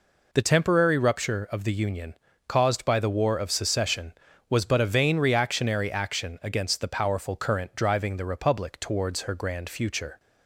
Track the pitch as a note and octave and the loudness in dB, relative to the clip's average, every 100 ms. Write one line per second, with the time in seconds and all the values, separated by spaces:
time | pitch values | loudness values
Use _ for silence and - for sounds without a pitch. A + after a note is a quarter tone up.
0 | _ _ _ - - D#3+ E3 E3+ E3+ D3+ | _ _ _ -2 4 4 6 4 4 4
1 | A#2+ - - G#2 G#2 G#2+ G#2 G2+ G#2+ F2+ | 4 2 -2 -4 -4 -4 -2 0 -2 -2
2 | E2 - _ _ - C3 B2+ B2 - A2+ | -8 -14 _ _ -2 2 2 2 0 0
3 | G#2 G2+ A2 A2 G2 - G2+ - G#2 - | 2 2 2 0 -2 -2 -2 0 0 -2
4 | E2 - _ _ _ A#2+ G2 B2 A2 A#2+ | -6 -16 _ _ _ 0 2 2 4 4
5 | C#3+ D#3+ C#3 A#2 B2 - A#2+ G#2+ G2+ G2+ | 2 2 4 2 2 0 0 0 -2 -4
6 | G2+ - F2 E2+ G#2+ G#2 F#2+ - - - | -4 -6 -8 -8 -6 -4 -2 -4 -4 -2
7 | G#2 G2 - F#2+ - G2+ F2+ - G#2+ G#2 | 0 -2 -4 -4 -2 -2 -4 -2 0 2
8 | G2+ F#2+ F#2 F2 D3 A2+ F2 - - G2+ | 0 -4 -4 -2 0 0 -4 -10 -4 -2
9 | F#2 F2+ - F#2 F#2+ F2+ F2+ - A2+ - | -2 -4 -6 -6 -6 -6 -10 -4 -4 -4
10 | D#2+ - _ _ | -8 -14 _ _